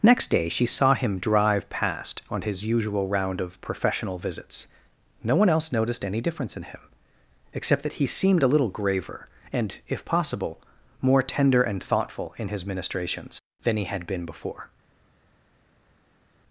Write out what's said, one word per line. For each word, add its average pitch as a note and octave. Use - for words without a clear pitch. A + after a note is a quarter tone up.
Next A#3
day E2+
she -
saw C3+
him G#2
drive G#2
past -
on G#2
his G2+
usual G#2+
round F#2+
of F2+
professional -
visits. F2+
No A2+
one G3
else D#3+
noticed A#2
any G#2
difference C#3+
in F2
him, -
except -
that -
he C#3
seemed F#3+
a C3+
little C3+
graver, G2
and, A2+
if -
possible, G#2
more C3
tender C3
and G#2
thoughtful G#2+
in G#2+
his G2
ministrations, F2+
than A2
he G#2
had F2+
been F2+
before. -